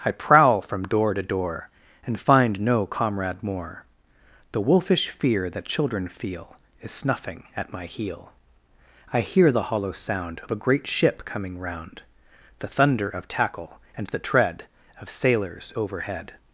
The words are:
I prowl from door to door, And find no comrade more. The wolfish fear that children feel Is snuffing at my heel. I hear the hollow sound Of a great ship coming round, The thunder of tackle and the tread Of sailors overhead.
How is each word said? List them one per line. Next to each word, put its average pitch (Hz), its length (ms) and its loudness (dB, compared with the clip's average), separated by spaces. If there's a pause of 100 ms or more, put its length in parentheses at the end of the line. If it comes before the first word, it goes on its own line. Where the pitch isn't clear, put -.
I 107 80 2
prowl 135 500 6
from 95 260 -6
door 107 260 2
to 98 80 -2
door, 90 480 -4 (360)
And 110 140 -4
find 120 400 4
no 107 280 2
comrade 98 560 -4
more. 90 420 -6 (640)
The - 100 0
wolfish 170 480 4
fear 101 400 0
that 92 160 -8
children 110 420 -2
feel - 500 -10 (240)
Is 110 100 -12
snuffing - 520 -4 (120)
at - 160 -6
my 90 140 -10
heel. - 460 -8 (800)
I 120 100 2
hear 175 280 6
the 117 140 0
hollow 98 280 -4
sound 87 520 -6
Of - 60 -20
a 110 60 -2
great 131 300 0
ship - 380 0
coming 92 340 -8
round, 87 440 -10 (580)
The - 80 -6
thunder 127 400 2
of 92 200 -8
tackle - 520 -4 (160)
and 104 120 -6
the - 100 -6
tread 101 460 0 (360)
Of 107 100 -14
sailors 101 680 0
overhead. 95 580 -6 (200)